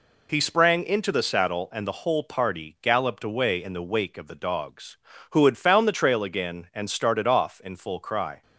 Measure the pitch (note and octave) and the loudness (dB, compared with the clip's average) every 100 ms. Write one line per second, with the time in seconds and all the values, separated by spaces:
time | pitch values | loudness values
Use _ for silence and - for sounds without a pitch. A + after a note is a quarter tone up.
0 | _ _ _ D3+ - E3 E3+ E3+ D#3+ G#3 | _ _ _ -2 0 4 4 4 0 -2
1 | G3+ C#3+ - G#2 F#2 F2 F#2 A2+ G2 - | 0 -2 0 0 0 0 -4 -6 -6 -4
2 | F3 D#3 - - A#2 E2+ D#2 _ A#2 A#2+ | -2 -2 -2 -2 -2 -2 -10 _ 2 2
3 | C3 G#2+ A2 A2+ B2 F2+ F#2+ F2+ F2 A2 | 0 -4 -6 -2 0 -2 -4 -8 -2 -2
4 | F#2+ - D#2 D2+ F#2 F2 C#2+ - - - | -2 -8 -16 -8 -4 -4 -6 -14 -20 -20
5 | _ - - D#3 C#3+ A#2 F3+ G3+ A3+ E3+ | _ -20 -2 4 4 4 4 4 4 2
6 | D3 A#2 G2+ F#2+ F2 F2 E2+ A2 G#2 - | 2 2 0 -4 -6 -8 -12 -8 -6 -2
7 | A#2+ A2 G#2+ B2 E2 - F#2+ F#2 - F2+ | 0 2 2 2 0 -8 -14 -12 -8 -8
8 | - G#2+ E2 C#2+ _ | -6 -6 -6 -8 _